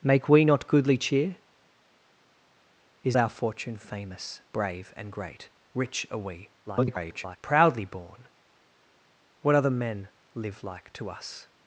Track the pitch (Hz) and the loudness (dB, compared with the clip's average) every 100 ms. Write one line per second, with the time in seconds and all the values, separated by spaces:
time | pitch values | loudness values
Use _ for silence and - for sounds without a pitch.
0 | 139 139 - 151 156 143 - 147 135 127 | 4 4 8 8 8 4 6 4 6 2
1 | - 139 170 180 _ _ _ _ _ _ | 2 0 0 -6 _ _ _ _ _ _
2 | _ _ _ _ _ _ _ _ _ _ | _ _ _ _ _ _ _ _ _ _
3 | 131 123 113 - 113 - - 110 - 104 | 0 2 0 0 -4 -4 -10 -12 -12 -10
4 | 101 90 - - _ 107 98 90 95 - | -10 -12 -14 -16 _ -4 -4 -6 -12 -14
5 | 104 104 87 67 - _ _ 127 123 - | -12 -10 -10 -12 -20 _ _ -6 -4 -6
6 | - 113 98 85 101 _ - 98 123 92 | -8 -8 -8 -12 -18 _ -6 -2 -2 -4
7 | 82 - 92 90 - 147 165 123 98 95 | -10 -10 -12 -14 0 4 4 2 -8 -12
8 | 87 90 - _ _ _ _ _ _ _ | -16 -20 -20 _ _ _ _ _ _ _
9 | _ _ _ _ 143 147 135 127 120 104 | _ _ _ _ 2 4 4 0 -4 -6
10 | 95 _ _ 127 107 95 98 92 - - | -12 _ _ -10 -8 -8 -12 -14 -16 -12
11 | 104 90 - - - _ | -12 -10 -14 -18 -20 _